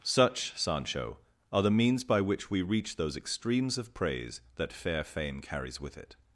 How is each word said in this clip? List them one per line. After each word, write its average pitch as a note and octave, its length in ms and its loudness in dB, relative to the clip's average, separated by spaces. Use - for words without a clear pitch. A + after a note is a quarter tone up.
Such, - 540 2
Sancho, C2+ 600 -2
are G2+ 100 4
the G2+ 80 6
means A#2+ 340 4
by G#2 180 4
which G2 280 0
we F#2+ 140 2
reach G#2 320 -2
those D2+ 200 -2
extremes B2 640 -2
of A#2+ 160 -10
praise B1+ 480 -4
that D#2+ 180 -4
fair D#2+ 300 -2
fame C#2+ 380 -6
carries C2 380 -8
with C#2+ 160 -10
it." - 200 -18